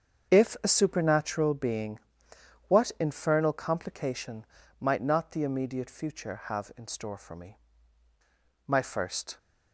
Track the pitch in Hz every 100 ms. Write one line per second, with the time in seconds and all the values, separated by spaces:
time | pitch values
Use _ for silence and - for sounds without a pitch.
0 | _ _ _ 190 226 - - - 196 180
1 | 160 151 - - 151 143 123 110 107 107
2 | _ _ _ - - _ _ 196 240 -
3 | 156 - 165 156 156 151 - 165 - -
4 | 139 123 - 113 113 - - _ 135 135
5 | 131 156 - 160 143 135 131 131 123 -
6 | 156 - 110 98 - 107 104 - 113 -
7 | 107 98 - 85 90 110 _ _ _ _
8 | _ _ _ _ _ _ - 139 - 110
9 | 92 - - - _ _ _